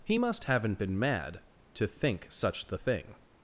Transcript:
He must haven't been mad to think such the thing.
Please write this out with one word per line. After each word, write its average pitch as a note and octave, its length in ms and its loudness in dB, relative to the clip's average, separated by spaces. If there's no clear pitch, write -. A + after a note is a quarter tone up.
He G#3+ 140 2
must A#3+ 300 0
haven't A2+ 320 2
been F#2+ 200 0
mad F#2+ 440 0
to A2 120 2
think - 440 0
such - 360 -2
the F#2+ 120 -4
thing. - 400 -2